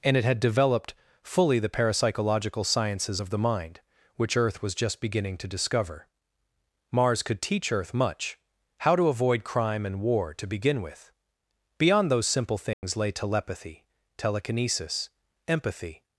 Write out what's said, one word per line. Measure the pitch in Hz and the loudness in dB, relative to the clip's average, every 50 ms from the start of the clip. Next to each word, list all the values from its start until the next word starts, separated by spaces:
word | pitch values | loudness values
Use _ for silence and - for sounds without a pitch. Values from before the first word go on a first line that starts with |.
| - | 4
And | 147 135 | 4 4
it | 131 110 | 4 4
had | 127 131 113 | 4 2 4
developed | 113 120 110 135 139 135 123 113 - - - _ _ _ _ _ _ | 2 4 4 4 4 4 4 0 -2 -6 -18 _ _ _ _ _ _
fully | - - 180 185 151 131 117 | -2 2 4 4 6 4 4
the | 104 107 | 2 0
parapsychological | - - 117 110 104 - - 113 - - 104 107 107 107 104 107 - 113 101 | 0 2 2 2 2 2 2 0 2 2 2 2 2 2 0 -2 -4 -2 -2
sciences | - - 123 110 104 101 95 - - 101 92 | 0 0 0 0 0 -2 -4 -4 -4 -4 -4
of | 101 92 | -4 -4
the | 110 104 | -2 0
mind, | 110 117 113 95 82 80 85 - _ _ _ _ _ _ _ | 0 0 0 -2 -6 -10 -14 -20 _ _ _ _ _ _ _
which | - 117 110 - | -4 -2 0 2
Earth | 123 117 113 - - | 2 2 2 0 -4
was | - 104 - | -6 -6 -2
just | - 117 107 - _ | -2 -2 -2 -2 _
beginning | - 110 101 110 101 98 95 - | -6 -2 -2 -2 -2 -2 -6 -8
to | - 95 | -8 -8
discover. | 98 92 - - - 120 101 80 76 76 - _ _ _ _ _ _ _ _ _ _ _ _ _ _ _ _ _ | -6 -6 -4 0 0 0 0 -2 -8 -16 -18 _ _ _ _ _ _ _ _ _ _ _ _ _ _ _ _ _
Mars | - 123 123 123 120 107 | 0 2 4 4 2 0
could | - - 113 92 | -2 -4 -4 -4
teach | - - 104 104 - - | -2 -4 -2 -2 -2 -2
Earth | 117 101 87 - - | -2 -2 -4 -4 -2
much. | 123 131 98 76 - - - - _ _ _ _ _ _ _ _ _ | 0 0 0 -2 -6 -10 -10 -10 _ _ _ _ _ _ _ _ _
How | - 151 175 | 2 4 4
to | 180 175 156 | 6 4 2
avoid | 135 117 127 127 123 117 - | 2 2 2 2 2 0 -2
crime | - - 123 113 110 107 107 104 | -2 -2 0 0 0 -2 -2 -4
and | 98 95 98 | -4 -4 -2
war | 101 117 120 107 90 78 76 | -2 0 0 0 -2 -4 -8
to | - - | -10 -8
begin | 95 110 101 101 139 147 123 | -8 -6 0 0 0 0 0
with. | 90 76 - - - - _ _ _ _ _ _ _ _ _ _ _ _ _ _ | -4 -8 -12 -16 -20 -20 _ _ _ _ _ _ _ _ _ _ _ _ _ _
Beyond | 156 170 196 208 196 156 | 2 4 4 4 4 4
those | 131 120 110 | 2 2 2
simple | - - 135 117 - 110 101 | 0 0 -2 0 0 -2 -4
things | - - 107 _ - 92 - | -2 -6 -6 _ -6 -6 -2
lay | 110 107 104 | -2 -2 -2
telepathy, | 98 - - 101 104 104 - - 92 - - 82 78 - _ _ _ _ _ _ _ | -2 -4 -4 0 0 -2 -2 -4 -10 -10 -10 -16 -16 -18 _ _ _ _ _ _ _
telekinesis, | - - 110 104 104 - - 113 117 123 117 - - 85 78 - - - - _ _ _ _ _ _ _ | -4 -2 -2 -2 -2 -4 -4 -2 -2 -2 -2 -2 -4 -4 -6 -6 -8 -8 -10 _ _ _ _ _ _ _
empathy... | - 165 160 - 110 - - - 85 80 - _ _ _ | -2 -2 -2 -2 -4 -6 -6 -12 -12 -12 -16 _ _ _